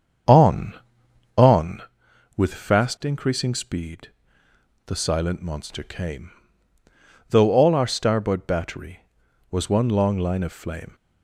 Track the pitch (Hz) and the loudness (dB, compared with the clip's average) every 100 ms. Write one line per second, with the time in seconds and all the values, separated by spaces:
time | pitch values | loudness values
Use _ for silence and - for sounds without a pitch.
0 | _ _ - 143 127 55 - - _ _ | _ _ 6 8 6 2 -10 -16 _ _
1 | _ _ _ - 127 98 82 - - _ | _ _ _ 4 6 6 0 -12 -18 _
2 | _ _ _ - 92 - - 104 123 - | _ _ _ -4 -4 -4 0 0 0 -6
3 | 147 143 135 131 127 120 - 90 82 80 | -6 -4 -4 -4 -4 -6 -8 -8 -8 -14
4 | - _ _ _ _ _ _ _ - 101 | -20 _ _ _ _ _ _ _ -12 -8
5 | - 82 85 90 87 76 - - - - | -2 -2 -2 -6 -8 -10 -12 -16 -14 -10
6 | 87 69 82 _ _ _ _ _ _ _ | -10 -10 -16 _ _ _ _ _ _ _
7 | _ _ _ 113 107 110 160 156 123 - | _ _ _ 4 4 6 4 2 -2 -2
8 | 113 110 104 95 - 85 85 - 80 87 | -2 0 -2 -4 -2 -4 -4 -14 -18 -20
9 | _ _ _ _ _ 90 - 104 123 101 | _ _ _ _ _ -6 0 0 0 0
10 | 101 98 90 92 87 - 85 80 - _ | 0 0 -2 -2 -6 -8 -12 -12 -16 _
11 | _ _ | _ _